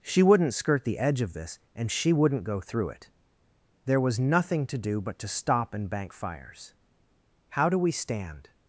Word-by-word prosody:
She 185 Hz, -, +4 dB
wouldn't 180 Hz, -, +7 dB
skirt 145 Hz, +1 st, +1 dB
the 115 Hz, -, -3 dB
edge 135 Hz, +2 st, +1 dB
of 105 Hz, -9 st, -3 dB
this 80 Hz, 0 st, -11 dB, 0.2 s
and 115 Hz, -2 st, -4 dB
she 165 Hz, -, +2 dB
wouldn't 150 Hz, -5 st, +3 dB
go 105 Hz, -2 st, -4 dB
through 90 Hz, -, -4 dB
it. -, -, -17 dB, 0.7 s
There 135 Hz, 0 st, +3 dB
was 125 Hz, -2 st, 0 dB
nothing 165 Hz, +2 st, +2 dB
to 135 Hz, -, -5 dB
do 105 Hz, -2 st, -3 dB
but 100 Hz, -, -8 dB
to 105 Hz, -, -8 dB
stop 115 Hz, +4 st, 0 dB
and 105 Hz, -2 st, -6 dB
bank 100 Hz, -1 st, -7 dB
fires. -, -, -12 dB, 0.8 s
How 155 Hz, +4 st, +2 dB
do 185 Hz, -, +2 dB
we 175 Hz, -2 st, +2 dB
stand? 95 Hz, -, -7 dB
125 Hz, 195 wpm, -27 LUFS, 105-155 Hz, 0.8 s, wouldn't